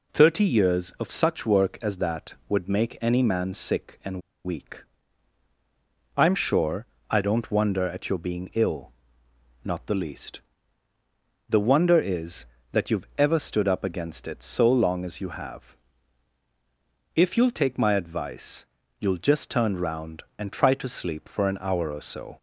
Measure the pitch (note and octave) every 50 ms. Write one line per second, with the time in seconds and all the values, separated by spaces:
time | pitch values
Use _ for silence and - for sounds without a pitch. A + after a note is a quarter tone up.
0 | _ _ - - D3+ E3 - - G#3 F#3 C3 G#2+ F#2+ F#2 F2+ F2+ F2+ - - _
1 | A2+ - - - - E3 - - - A2+ G#2 G2 G2 F#2+ - - - G#2+ G2 F2+
2 | F#2 E2+ E2 E2 _ - - - _ _ G2+ G2+ F2 G2 G2 G2+ A#2 A#2 - -
3 | A#2 A#2 A#2+ B2+ B2+ A2 F#2 F2+ F#2 F#2+ F#2+ - - - G#2 F2 _ - - _
4 | _ F#2+ F#2+ F#2 - _ _ _ _ F2+ F2 D2 - _ - - - _ _ _
5 | _ _ _ _ _ _ _ _ _ _ _ _ _ _ _ _ _ _ _ _
6 | _ _ _ - D3 F3 F#3+ - - - G#2+ F#2 D#2+ D#2 E2 G2 A#2 _ _ _
7 | _ _ - G#2+ F#2+ G2+ G#2+ A#2 - - G#2 G#2 G#2+ G#2 F#2 F#2+ F#2 F2 E2+ F#2
8 | - - G2+ F2 E2+ F2+ F2 F2+ F2+ G2 - A2+ A2+ F#2+ D#2+ C#2+ B1 - _ _
9 | _ _ _ _ _ _ _ _ _ _ _ _ _ G2+ F2+ - - - G#2 G2
10 | F2+ D2+ C#2 - - - - - _ _ _ _ _ _ _ _ _ _ _ _
11 | _ _ _ _ _ _ _ _ _ _ A2 G#2+ G#2 A2+ C3+ D3+ F3 E3+ F3 E3
12 | G2+ G2 F#2 E2+ E2 E2+ - - - - _ _ _ _ - A2 - - A2 F#2+
13 | - - _ - C#3+ D3 D#3+ D#3 - - - A2 G2 G2 F#2 - - F#2+ E2 F#2
14 | E2+ E2+ D#2+ - - - D#2 - - - - - A#2+ A#2 C3 B2+ G#2 F2+ F#2 F2+
15 | F2+ F2 - - G2 F2+ E2+ E2+ D2+ C2 A#1 A#1 _ - - _ _ _ _ _
16 | _ _ _ _ _ _ _ _ _ _ _ _ _ _ _ _ _ _ _ _
17 | _ _ _ - F3+ - - A3+ B3 B3 A#3+ - C3+ C3+ - - A#2 G#2+ G#2 G2
18 | F2 E2 E2 E2+ D2 C#2+ B1 A1 - - - - - _ _ _ _ _ _ _
19 | - G2 F#2 F2 - C#3+ D3 - - _ - B2+ A#2 G#2+ G2 F2 F2+ E2 D#2+ D#2+
20 | D#2+ D#2+ D#2+ D#2+ - _ _ - G#2 G2 - - - C3+ C3+ C3 - B2 - -
21 | - F2 D#2 D#2 _ - - - G2+ G2 G2 - - F#2+ F#2+ F2 E2+ D#2 D2 D2+
22 | - - - D2 A1 A1 - _